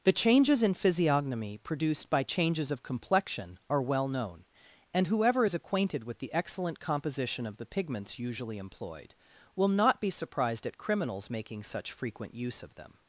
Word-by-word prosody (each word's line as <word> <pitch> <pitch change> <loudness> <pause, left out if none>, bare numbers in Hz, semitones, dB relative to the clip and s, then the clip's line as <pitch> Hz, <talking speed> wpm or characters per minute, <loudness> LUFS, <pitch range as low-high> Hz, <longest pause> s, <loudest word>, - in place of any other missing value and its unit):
The 190 - +7
changes 265 +4 +6
in 205 -3 +5
physiognomy 140 - +2
produced 155 +4 -2
by 135 - +3
changes 165 -3 0
of 140 -4 -3
complexion 125 - -1
are 140 -1 +2
well 135 +1 +1
known; 120 -11 -5 0.5
and 185 +1 +3
whoever 230 +4 +4
is 200 -5 +2
acquainted 195 - -1
with 120 0 -9
the - - -8
excellent 170 0 -2
composition 140 -6 -2
of 105 0 -9
the 115 - -9
pigments 130 - -5
usually 120 -2 -5
employed, 95 -2 -11 0.4
will 195 +1 +4
not 200 +2 +5
be 205 - 0
surprised 125 -10 -2
at - - -6
criminals 175 - -2
making 110 -2 -7
such - - -7
frequent - - -8
use 120 0 -6
of - - -17
them. - - -18
145 Hz, 170 wpm, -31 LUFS, 120-190 Hz, 0.5 s, The